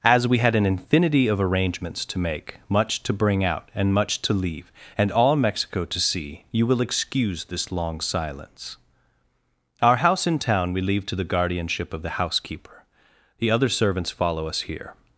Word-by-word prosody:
As 125 0 +6
we 125 -1 +3
had 120 -1 +4
an 105 -2 +3
infinity 140 - +3
of 105 -2 +1
arrangements 95 -2 -1
to - - -7
make, 85 -4 -4
much - - +1
to - - -1
bring 100 -1 +1
out, 90 -5 -2
and 100 0 +1
much 105 +1 +1
to - - +2
leave, 90 -6 -4 0.3
and 105 -1 +2
all 125 +7 +5
Mexico 105 - -1
to 90 - -4
see, 80 -5 -1
you 115 0 +2
will 125 0 +2
excuse 110 -6 -1
this 90 0 -4
long 85 -3 -4
silence. 80 -3 -6 1.0
Our 120 +1 +7
house 175 +4 +3
in 165 -3 +1
town 95 -8 0
we 95 +1 -2
leave 100 +1 -1
to - - -4
the 95 -3 -4
guardianship 90 -1 -2
of - - -7
the - - -6
housekeeper; - - -4 0.5
the 115 -1 +1
other 115 +4 +3
servants 95 -6 0
follow 80 -3 -2
us 80 - -2
here. - - -10
100 Hz, 180 wpm, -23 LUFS, 90-115 Hz, 1.0 s, Our